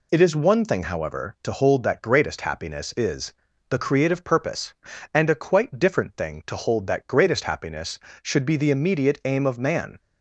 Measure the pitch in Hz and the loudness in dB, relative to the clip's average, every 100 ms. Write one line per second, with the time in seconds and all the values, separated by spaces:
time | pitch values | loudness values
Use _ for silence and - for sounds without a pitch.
0 | _ 160 180 151 156 226 220 98 82 87 | _ 4 4 4 2 2 2 -2 -2 -4
1 | 76 69 73 - - 104 139 135 107 90 | -4 -6 -10 -8 -8 2 4 4 0 -2
2 | 113 135 127 - 78 71 82 73 73 - | 2 2 2 -4 -8 -6 -8 -8 -8 -4
3 | 107 69 - _ _ _ _ 135 - 139 | -4 -4 -10 _ _ _ _ -4 0 2
4 | 165 175 - 165 - - - _ - - | 2 -2 0 0 0 -8 -12 _ -20 -18
5 | - 151 160 156 - 190 247 123 185 165 | -2 2 2 0 2 2 2 0 0 2
6 | 98 - 80 76 - 101 - 113 98 92 | -4 -6 -6 -6 -10 -6 -2 -2 0 -4
7 | - 131 180 139 - 78 82 78 82 - | 0 2 4 2 -4 -6 -8 -10 -10 -12
8 | - - - 143 131 156 147 135 165 175 | -18 -16 -2 0 2 0 2 2 0 2
9 | 135 147 131 135 139 120 131 165 101 98 | 0 0 -2 0 -2 -2 -2 -2 -6 -14
10 | _ _ | _ _